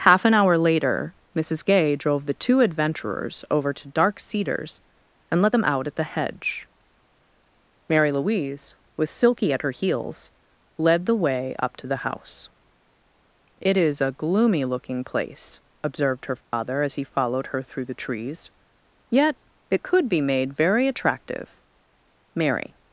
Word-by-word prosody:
Half 185 +2 +8
an 225 - +7
hour 195 -5 +6
later 160 -1 +2 0.2
Missus 160 -1 -2
Gay 175 -7 +4
drove 145 -1 -1
the 140 - -1
two 255 - +3
adventurers 155 -8 -1
over 140 -1 +2
to 140 +1 -12
Dark 165 +8 +2
Cedars 205 -2 -4 0.5
and 175 +3 +3
let 215 - +4
them 240 -2 +3
out 140 0 +1
at 145 - -12
the 160 -1 -3
hedge. - - -3 1.2
Mary 155 -2 +4
Louise, 140 -3 -3 0.2
with 155 0 -1
Silky 240 - +3
at 130 - -2
her 140 -2 -1
heels, 190 +8 -4 0.5
led 165 +2 +3
the 230 +2 +3
way 130 - -1
up - - -2
to - - -12
the - - -3
house. - - -7 1.1
"It 195 0 +1
is 150 -6 +2
a 135 -1 +1
gloomy 180 - +2
looking 125 0 -4
place," - - -6 0.2
observed 135 -3 -2
her 130 -2 -3
father 120 +5 -4
as 145 -1 -1
he 140 - -3
followed 130 -1 -2
her 130 - -4
through 130 -1 -8
the 130 - -8
trees. 125 +6 -7 0.6
"Yet 290 +5 +4 0.3
it - - +1
could 360 -8 +2
be 170 -5 +2
made 135 -1 0
very 195 - +3
attractive." 270 - -3 0.8
Mary - - -1
155 Hz, 155 wpm, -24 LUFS, 135-190 Hz, 1.2 s, Half